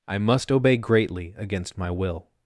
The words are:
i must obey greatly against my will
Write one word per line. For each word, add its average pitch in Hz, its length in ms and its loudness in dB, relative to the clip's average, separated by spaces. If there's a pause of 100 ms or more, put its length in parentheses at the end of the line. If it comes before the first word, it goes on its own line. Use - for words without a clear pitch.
i 98 100 -4
must 113 340 2
obey 131 260 4
greatly 107 600 0
against 95 400 -6
my 90 140 -4
will 87 400 -4 (140)